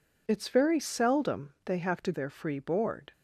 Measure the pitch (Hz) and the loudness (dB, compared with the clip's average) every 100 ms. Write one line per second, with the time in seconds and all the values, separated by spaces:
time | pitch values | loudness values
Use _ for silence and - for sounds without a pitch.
0 | _ _ - 214 - 254 294 330 - - | _ _ -2 -2 2 4 4 2 -2 0
1 | 240 285 247 104 139 _ - 185 180 175 | 2 2 0 -4 -6 _ -4 -2 0 -2
2 | - 160 139 - 165 139 135 175 214 85 | -2 -2 -6 -6 -6 -4 -2 0 0 -4
3 | - _ | -12 _